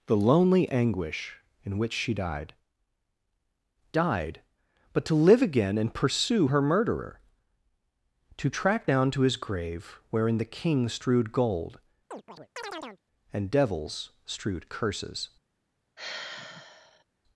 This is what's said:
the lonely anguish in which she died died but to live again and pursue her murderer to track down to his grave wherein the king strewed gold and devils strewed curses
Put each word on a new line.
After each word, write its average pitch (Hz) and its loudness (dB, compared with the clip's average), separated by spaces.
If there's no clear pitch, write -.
the 110 4
lonely 170 4
anguish 104 -2
in 101 -6
which 113 -2
she - -4
died 80 -6
died 120 -2
but 151 0
to 160 2
live 180 8
again 113 2
and 110 0
pursue 165 0
her 139 2
murderer 139 -2
to - -2
track - 0
down 135 2
to 131 0
his 127 4
grave 85 -8
wherein 113 2
the 110 -2
king 135 0
strewed 120 0
gold 92 -2
and 101 -4
devils 92 -2
strewed - -8
curses - -6